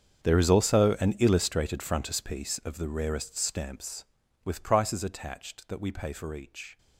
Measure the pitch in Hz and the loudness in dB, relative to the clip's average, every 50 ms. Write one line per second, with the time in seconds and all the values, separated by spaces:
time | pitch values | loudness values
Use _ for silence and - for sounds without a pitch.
0 | _ _ _ _ - 85 82 90 87 82 92 104 - - - 107 104 104 - - | _ _ _ _ 2 4 6 6 8 8 6 6 6 4 4 6 6 4 4 2
1 | 101 98 101 - 120 113 95 85 - - - 80 76 - - - - - 85 78 | 0 0 2 4 4 4 4 4 2 0 -2 -2 -2 -2 -4 -8 -4 -4 -2 -2
2 | 73 - - - _ - - 67 71 - - - _ 80 76 80 82 76 76 78 | -2 -4 -8 -8 _ -8 -10 -8 -8 -8 -10 -8 _ -12 -8 -6 -8 -6 -4 -4
3 | 80 78 76 73 - - - - - - _ 87 73 67 67 - - - - - | -4 -2 -4 -4 -8 -10 -8 -6 -6 -4 _ -6 -8 -8 -10 -14 -14 -14 -14 -14
4 | - _ _ _ _ _ _ _ _ 95 87 - - - 113 107 107 - - 92 | -16 _ _ _ _ _ _ _ _ -8 -8 -8 0 4 4 4 4 0 -4 -4
5 | 98 92 - - - 71 65 - - - - - - - 101 - 101 98 95 - | -6 -6 -8 -8 -12 -12 -12 -12 -14 -16 -18 -18 -12 -12 -10 -8 -8 -8 -8 -6
6 | - 78 71 - - 78 78 73 69 _ _ - - - - _ _ _ _ | -8 -8 -8 -8 -10 -10 -10 -10 -12 _ _ -18 -18 -18 -20 _ _ _ _